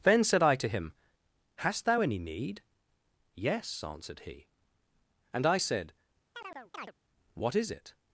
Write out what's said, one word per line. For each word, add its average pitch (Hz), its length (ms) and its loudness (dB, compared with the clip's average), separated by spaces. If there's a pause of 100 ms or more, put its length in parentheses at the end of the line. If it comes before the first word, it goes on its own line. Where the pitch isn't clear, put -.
Then 220 200 6
said 190 180 4
I 147 140 8
to 123 140 -2
him, 90 240 -4 (640)
Hast - 280 -2
thou 233 160 4
any 123 180 0
need?' 87 440 -8 (720)
Yes,' 156 500 -4
answered 76 360 -12
he; 65 280 -16 (840)
and 127 140 0
I 180 120 4
said, 101 360 -2 (1400)
What 117 220 -2
is 214 140 0
it?' - 240 -12 (200)